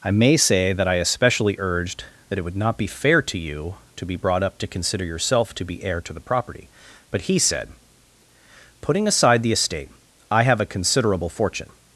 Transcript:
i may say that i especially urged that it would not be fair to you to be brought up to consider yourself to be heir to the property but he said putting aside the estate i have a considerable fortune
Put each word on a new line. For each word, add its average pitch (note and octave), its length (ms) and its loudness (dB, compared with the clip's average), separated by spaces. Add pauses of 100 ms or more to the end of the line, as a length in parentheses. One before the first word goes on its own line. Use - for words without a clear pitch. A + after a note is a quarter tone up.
i G2 80 0
may A#2 240 6
say F#2+ 380 2
that F#2 140 0
i F#2 80 2
especially G#2 640 2
urged F2+ 460 -4 (240)
that F#2+ 100 -4
it - 40 -6
would F2 120 -8
not G#2+ 220 -2
be G#2 100 -4
fair D3+ 340 2
to - 160 -8
you D#2+ 380 -8 (220)
to - 80 -8
be F2 100 -4
brought F#2 260 0
up F#2+ 160 -2
to - 100 -6
consider F#2+ 380 -6
yourself G#2+ 500 -2
to F2+ 100 -6
be F2 180 -10
heir F2 180 -4
to - 120 -14
the D#2+ 60 -12
property - 500 -6 (420)
but G2+ 100 -2
he F#3 160 0
said B1 320 0 (1120)
putting G3 260 0
aside A#2+ 360 4
the A#2 80 2
estate D#2 400 -2 (400)
i A2 120 4
have B2 160 4
a G#2+ 60 2
considerable F#2+ 640 0
fortune - 400 -2 (260)